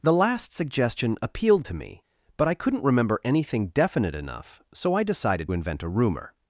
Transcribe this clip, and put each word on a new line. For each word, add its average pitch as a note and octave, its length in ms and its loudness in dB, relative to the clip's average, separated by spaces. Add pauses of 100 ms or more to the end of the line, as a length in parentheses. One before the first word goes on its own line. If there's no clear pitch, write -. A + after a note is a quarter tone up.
The D#3 80 4
last G#3 440 2
suggestion B2 640 0
appealed G3+ 420 2
to F2 100 -10
me, B1 300 -12 (340)
but D3+ 100 2
I E3+ 60 0
couldn't B3+ 300 -2
remember A#2+ 380 4
anything B2+ 460 0
definite G#2+ 480 0
enough, C#2 460 -12 (100)
so F3+ 220 -2
I G#3+ 100 0
decided F#2+ 480 -2
invent E2+ 320 -4
a E2+ 60 -6
rumor. F#2+ 440 -2 (180)